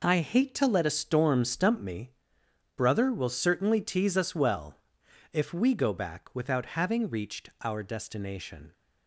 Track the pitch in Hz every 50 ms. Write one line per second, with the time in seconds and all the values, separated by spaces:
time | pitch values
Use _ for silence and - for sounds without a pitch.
0 | - 175 180 175 156 - - 254 269 277 _ - 277 262 214 180 160 151 - -
1 | - _ 165 151 160 156 139 127 120 117 - - 185 208 240 - 101 95 87 90
2 | 120 127 _ _ _ _ _ _ _ _ _ _ _ _ _ - 127 123 143 190
3 | 254 269 247 160 127 120 - - - 175 175 - 190 208 226 220 214 - - 185
4 | 196 202 170 185 175 - - 165 139 120 101 82 76 76 - _ _ _ _ _
5 | _ _ - - - _ - 156 147 - - 170 214 262 254 151 139 110 98 92
6 | 98 85 82 85 _ - _ 127 123 - 135 127 123 - - 160 175 185 226 240
7 | 233 165 117 110 104 104 - - _ - _ _ - 117 107 107 101 101 117 107
8 | - - - 107 101 98 98 92 - - - 73 76 80 _ _ _ _ _ _
9 | _